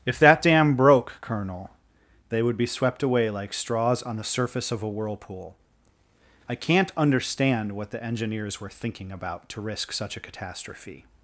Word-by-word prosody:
"If 125 - -2
that 155 +1 +9
dam 155 -4 +6
broke, 130 -1 +6
Colonel, 95 -4 -8 0.6
they 115 -1 0
would 120 0 0
be 120 - 0
swept 125 +2 -2
away 120 -4 +2
like 100 -1 -8
straws 120 +1 -1
on 120 -2 -8
the 110 - -8
surface 125 0 -3
of 115 -3 -4
a 110 - -5
whirlpool. 100 -3 -9 0.9
I 120 - -5
can't 185 +9 +2
understand 130 -7 +1
what 105 0 -9
the - - -9
engineers 110 -3 -5
were 100 -2 -12
thinking 100 -5 -10
about 95 - -10
to 105 - -10
risk 105 -1 -6
such - - -5
a - - -13
catastrophe." - - -13
115 Hz, 170 wpm, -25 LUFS, 105-125 Hz, 0.9 s, that